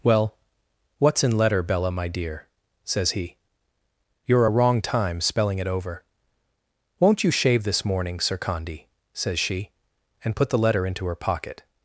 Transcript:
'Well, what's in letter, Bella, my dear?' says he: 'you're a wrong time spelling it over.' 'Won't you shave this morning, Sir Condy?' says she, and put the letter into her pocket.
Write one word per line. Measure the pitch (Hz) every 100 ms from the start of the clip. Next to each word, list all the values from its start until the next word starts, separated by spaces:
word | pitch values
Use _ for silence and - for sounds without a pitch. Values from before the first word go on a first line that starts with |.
'Well, | 120 110 107 _ _ _ _ _ _ _
what's | 143 -
in | 131 110
letter, | 110 98
Bella, | 87 90 92
my | 90 87
dear?' | 87 82 76 _ _ _ _
says | - 104 92
he: | 104 85 _ _ _ _ _ _ _ _ _
'you're | - 123
a | 110
wrong | 113 123 120
time | - 120 95 87
spelling | - - 104 95
it | 92
over.' | 92 90 85 _ _ _ _ _ _ _ _ _ _
'Won't | 190 214
you | 185
shave | - 127 120
this | 104 -
morning, | 104 95 90 87
Sir | - 95
Condy?' | - 85 80 78 _ _ _
says | - 107 87
she, | - 95 104 _ _ _ _ _
and | 113 -
put | 139
the | 120
letter | 110 107 92
into | 92 92
her | 85
pocket. | - 85 - - _ _